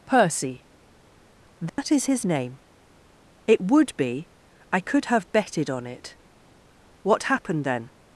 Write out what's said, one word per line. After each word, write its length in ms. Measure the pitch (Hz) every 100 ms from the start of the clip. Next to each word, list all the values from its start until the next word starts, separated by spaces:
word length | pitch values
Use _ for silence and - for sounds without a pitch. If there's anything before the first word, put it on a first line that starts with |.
"Percy?" 600 | - 254 180 - 135 127 _ _ _ _ _ _ _ _ _ _
"That 320 | 165 - -
is 140 | 294
his 200 | - 262
name." 340 | 185 151 123 131 _ _ _ _ _ _ _ _ -
"It 140 | 226
would 340 | 185 294 302 -
be! 320 | 131 127 170 _ _ _ -
I 100 | 185
could 260 | - 277 -
have 240 | 233 -
betted 360 | 220 - - 143
on 180 | 131 123
it." 300 | 123 - - _ _ _ _ _ _ _ _
"What 220 | 190 233
happened 400 | - 262 - 165
then?" 260 | 139 123 117 _ _